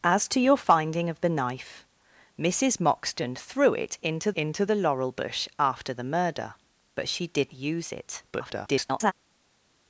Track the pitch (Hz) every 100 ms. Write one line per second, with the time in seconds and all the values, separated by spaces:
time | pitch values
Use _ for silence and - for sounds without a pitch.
0 | 175 190 - 262 254 277 - 165 156 165
1 | 170 156 175 156 123 131 - - _ _
2 | _ - _ - 160 - 269 - 160 -
3 | - - 127 127 - 269 277 - - -
4 | 160 160 214 190 156 156 202 208 170 131
5 | 131 - - - - - 139 127 - 120
6 | 123 165 180 147 110 - _ _ _ -
7 | - - 175 147 135 131 139 165 160 -
8 | - - _ - - - - 135 - 131
9 | 214 - _ _ _ _ _ _